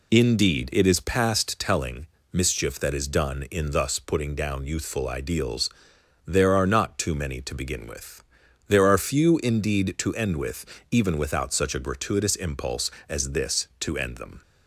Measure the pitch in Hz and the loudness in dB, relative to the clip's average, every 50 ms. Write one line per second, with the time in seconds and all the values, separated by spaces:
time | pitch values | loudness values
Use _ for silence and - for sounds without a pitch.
0 | _ _ 113 117 120 120 117 101 104 95 73 64 64 65 - 104 95 92 90 - | _ _ 6 6 6 6 4 4 4 4 4 0 -4 -2 2 4 4 4 4 2
1 | - - - 127 117 113 107 - - - - _ - - 98 78 67 62 60 60 | 0 -2 0 0 0 0 0 0 -2 -4 -6 _ -2 0 0 0 0 -4 -6 -10
2 | 82 _ _ _ _ _ - 87 90 - - - 78 71 65 - - 71 71 71 | -12 _ _ _ _ _ -2 0 0 0 0 0 -2 -4 -4 -2 -4 -2 -2 -4
3 | 71 71 71 87 78 69 67 71 67 - - 85 78 73 71 82 67 - - - | -6 -2 0 0 0 0 -4 -8 -8 -6 -6 -4 -4 0 0 0 0 0 -4 -6
4 | - - - 76 73 71 73 71 76 73 67 67 67 69 80 78 - - - 69 | -4 -4 -4 -2 -2 -4 -4 -4 -4 -4 -4 -6 -6 -4 -6 -6 -6 -6 -6 -4
5 | 65 62 62 65 69 78 85 80 67 60 58 - - - - - - _ _ _ | -4 -4 -6 -6 -4 -4 -2 -2 -2 -4 -4 -4 -6 -6 -6 -12 -20 _ _ _
6 | _ _ _ _ _ - 82 95 95 95 95 98 95 92 110 113 95 - - - | _ _ _ _ _ 0 2 4 6 6 6 4 4 4 4 2 2 0 -4 -6
7 | - 87 80 73 71 67 64 62 65 - - 60 65 65 65 57 57 57 53 - | -4 -2 -2 -2 -4 -6 -6 -8 -10 -10 -8 -8 -6 -6 -8 -10 -10 -14 -16 -16
8 | - - - - _ _ _ _ _ _ _ _ _ - 101 101 95 98 98 95 | -16 -18 -20 -20 _ _ _ _ _ _ _ _ _ 4 6 6 8 8 6 4
9 | - - 139 143 160 170 165 - - 123 113 113 98 107 104 98 95 95 - - | 2 2 2 4 6 6 4 4 2 0 0 2 2 2 2 2 0 0 -2 -2
10 | - 101 73 - 113 101 82 71 65 57 57 - - - - - _ _ - 120 | -4 -2 -2 0 -2 -2 -2 -2 -4 -4 -6 -10 -14 -18 -20 -20 _ _ 2 2
11 | 107 95 82 73 73 69 - 76 65 - - - 73 69 - 65 64 69 65 - | 2 2 0 0 0 0 0 -2 -2 -2 0 -2 -2 -2 -2 -6 -4 -6 -6 -6
12 | - - 104 101 104 98 - - 92 82 71 69 - 62 62 62 - - - - | -4 -2 0 0 0 0 -2 -2 -4 -6 -6 -4 -4 -4 -4 -4 -4 -6 -6 -10
13 | - - 76 71 67 65 69 73 64 64 - - - _ _ _ - - 73 69 | -12 -8 -6 -6 -4 -2 -2 -4 -2 -2 -4 -4 -4 _ _ _ -6 -4 -4 -4
14 | 65 62 60 - - - 50 - _ _ _ _ _ | -6 -6 -8 -12 -14 -16 -16 -20 _ _ _ _ _